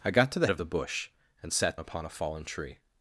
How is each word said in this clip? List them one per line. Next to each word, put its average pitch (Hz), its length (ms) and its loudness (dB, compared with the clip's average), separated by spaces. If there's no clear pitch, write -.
I - 60 2
got 120 220 6
to - 80 -2
the 165 100 4
of 92 100 2
the 87 80 -4
bush, - 440 -4
and 82 100 -6
sat - 260 2
upon 82 260 -8
a 82 60 -10
fallen 78 340 -6
tree. - 340 -10